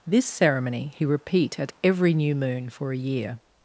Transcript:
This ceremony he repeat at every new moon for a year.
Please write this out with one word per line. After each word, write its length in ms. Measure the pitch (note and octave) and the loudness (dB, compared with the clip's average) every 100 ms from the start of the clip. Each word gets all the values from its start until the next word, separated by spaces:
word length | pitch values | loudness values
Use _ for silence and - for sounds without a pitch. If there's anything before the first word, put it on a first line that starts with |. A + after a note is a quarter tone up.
| - | 4
This 180 | A3 | 2
ceremony 640 | - - E3 C3+ B2+ A#2+ C#3+ | 2 2 2 2 -2 -4 -8
he 100 | - | -4
repeat 540 | D3 C#3+ - F#3 D#3+ - | -2 -2 0 0 0 -2
at 140 | C#3 _ | -8 _
every 300 | F#3 F#3 F3 | 0 2 2
new 200 | D#3+ D3 | 2 0
moon 360 | C#3+ C3 B2+ B2 | 0 -2 -4 -8
for 240 | - C#3 | -8 -6
a 40 | C3 | -4
year. 420 | C3 C3 G#2+ A#2 _ _ | -4 -4 -4 -10 _ _